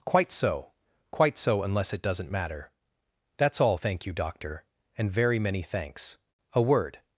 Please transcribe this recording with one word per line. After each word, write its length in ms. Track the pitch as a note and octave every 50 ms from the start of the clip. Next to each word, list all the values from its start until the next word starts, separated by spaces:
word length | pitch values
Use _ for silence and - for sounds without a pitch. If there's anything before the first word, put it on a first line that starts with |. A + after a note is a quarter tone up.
| _
"Quite 280 | - - F3+ F3+ -
so, 400 | - - - G#2 D#2+ C#2 - - _ _ _ _ _ _ _ _
quite 260 | - - D#3 D3+ -
so 240 | - - B2 A2 G2
unless 320 | F#2+ G2 G2 G#2 F#2+ - -
it 80 | F#2
doesn't 300 | - G2+ F#2 F2+ F2+ C#2+
matter. 400 | G2 G2 F2 E2 D#2+ D2 C#2 - _ _ _ _ _ _ _ _ _ _ _ _ _
That's 240 | - C#3+ C#3+ - -
all, 160 | C#3+ A2+ G2
thank 320 | - - G#2+ F#2+ F2 -
you, 60 | G2
Doctor, 520 | E2+ - E2+ D#2+ - _ - D2+ D2+ D2+ _ _ _ _ _ _ _
and 140 | - A2 G2+
very 300 | F#2 A2+ A#2+ A#2+ A#2+ A2
many 220 | G#2+ G2+ F#2+ F#2+
thanks." 560 | F2 - - G2 D#2+ C#2+ - - - - - _ _ _ _ _ _ _
"A 100 | - B2
word 380 | A#2 B2 C#3+ A#2+ E2+ C#2+ - - _ _ _